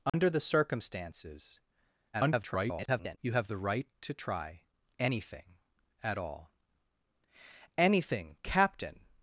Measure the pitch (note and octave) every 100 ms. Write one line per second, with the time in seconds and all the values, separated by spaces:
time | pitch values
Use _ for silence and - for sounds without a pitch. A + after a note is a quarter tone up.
0 | - E3 F3+ D#3+ - D#3 D3 B2+ - F#2+
1 | E2+ - E2 D2 - - _ _ _ _
2 | _ A2 C#3 B2 G2+ F#2+ G#2+ F2 G2 B2
3 | F2 - B2 A#2+ G#2 G2+ G2 A2 - _
4 | - D3 - F#2 D#2 F2 _ _ _ -
5 | B2+ A#2 - - - F2+ _ _ _ _
6 | A2 G2 E2+ D2+ E2 _ _ _ _ _
7 | _ _ _ - - - - - F3+ G3+
8 | - A2 D#2+ D2+ - F#3 G3 - - -
9 | - _